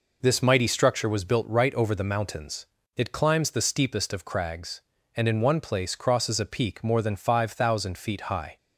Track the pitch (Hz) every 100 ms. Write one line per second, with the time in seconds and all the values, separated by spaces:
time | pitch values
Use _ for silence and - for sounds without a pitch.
0 | _ _ 127 123 127 131 117 - 135 -
1 | 110 104 90 120 107 113 135 - 110 101
2 | 98 101 104 - 76 - - _ _ -
3 | 120 - 151 160 147 113 - - 131 104
4 | - 98 - 101 85 85 87 - _ _
5 | _ - 113 110 120 160 - 101 92 -
6 | - 123 - 107 104 - 110 - 113 117
7 | 107 101 - 117 113 - 117 113 98 90
8 | - 101 - 92 73 - _